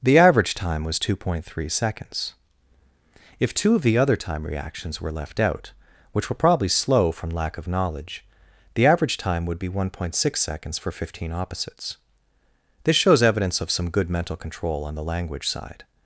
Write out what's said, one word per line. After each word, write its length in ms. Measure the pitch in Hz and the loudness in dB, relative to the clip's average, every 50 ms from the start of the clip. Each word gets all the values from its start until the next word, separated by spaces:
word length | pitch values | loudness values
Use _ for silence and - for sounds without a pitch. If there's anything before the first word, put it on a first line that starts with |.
| - | 6
The 140 | 127 139 | 8 8
average 380 | 160 175 185 156 120 92 - - | 10 10 10 8 6 2 2 -4
time 280 | - 98 87 80 78 78 | -4 -2 -2 -2 -2 -2
was 140 | 80 80 | -4 -4
two 180 | - - - 101 | -2 -2 -2 -2
point 300 | - - 95 87 80 78 | -2 -2 -4 -4 -4 -6
three 240 | - - 82 78 82 | -8 -8 -8 -6 -4
seconds. 640 | - - 117 110 107 - - - - - - - - _ _ _ _ _ _ _ _ _ _ _ _ _ _ _ _ - - - - _ | -4 -2 -2 -2 -4 -6 -14 -10 -8 -8 -8 -8 -12 _ _ _ _ _ _ _ _ _ _ _ _ _ _ _ _ -20 -20 -20 -4 _
If 140 | - 113 - | -4 -2 -2
two 220 | - - 208 233 | 0 2 4 4
of 80 | 208 139 | 4 4
the 160 | 117 110 120 | 4 4 4
other 160 | 135 143 117 | 4 4 2
time 280 | - - - 78 78 76 | 0 0 -6 -6 -4 -4
reactions 560 | 78 73 73 71 76 - - - 85 78 - | -6 -6 -6 -8 -10 -12 -10 -8 -8 -8 -6
were 120 | 82 80 | -6 -6
left 280 | 80 78 73 - - - | -6 -6 -8 -6 -2 0
out, 340 | 110 92 76 - - - - _ _ _ _ _ _ _ | 0 0 0 -4 -10 -18 -20 _ _ _ _ _ _ _
which 160 | _ 107 - | _ -4 -4
were 140 | - 120 - | -4 -4 2
probably 280 | - 170 180 143 107 87 | 4 4 4 4 2 0
slow 420 | - - - - 135 120 92 82 | 0 -2 0 2 4 4 4 2
from 180 | 80 - - 85 | 0 -2 -6 -6
lack 300 | 82 82 80 78 - - | -4 -4 -4 -4 -6 -8
of 80 | - | -6
knowledge, 580 | 90 90 92 92 90 78 73 80 - - - _ _ _ _ - _ _ _ _ _ _ | -4 -2 -2 -2 -2 -4 -8 -12 -12 -16 -18 _ _ _ _ -20 _ _ _ _ _ _
the 140 | 110 117 | 4 6
average 300 | 139 170 170 160 127 - | 6 6 4 2 -2 -2
time 280 | - - 95 85 85 85 | -4 -4 -2 -2 -2 -2
would 140 | 85 85 87 | -4 -4 -4
be 100 | 92 90 | -6 -4
one 220 | 90 98 95 95 | -2 -2 -4 -4
point 240 | - - 90 87 - | -4 -6 -8 -4 -4
six 260 | - - 143 - - | -2 -2 -2 -2 -2
seconds 380 | - - 78 76 - 78 80 - | -4 -4 -6 -8 -8 -10 -10 -6
for 120 | - 87 | -8 -8
fifteen 400 | - - 85 - - - 85 80 | -6 -6 -8 -8 -8 -8 -8 -6
opposites. 680 | 82 87 92 - 90 - - - _ _ - - - _ _ _ _ _ _ _ _ _ _ _ _ _ _ _ _ _ _ | -4 -6 -6 -6 -8 -10 -10 -10 _ _ -12 -12 -12 _ _ _ _ _ _ _ _ _ _ _ _ _ _ _ _ _ _
This 120 | 156 160 | 2 2
shows 260 | - - 196 170 120 | 4 6 6 6 8
evidence 400 | 120 113 104 107 98 92 - - | 6 4 4 4 0 0 -2 -4
of 80 | - - | -4 -4
some 220 | - - 87 87 | -4 -2 -2 0
good 180 | - 101 90 85 | 0 0 0 0
mental 260 | 90 85 87 - 80 | -2 -4 -2 -4 -8
control 500 | - - 82 - - - 85 78 73 73 | -8 -8 -12 -8 -6 -4 -4 -4 -4 -4
on 100 | 76 78 | -6 -6
the 80 | 78 78 | -6 -4
language 440 | 82 82 85 87 76 73 67 - | -4 -4 -4 -4 -4 -6 -6 -6
side. 360 | - - - - - - - - _ _ _ _ | -6 -6 -6 -10 -14 -16 -20 -20 _ _ _ _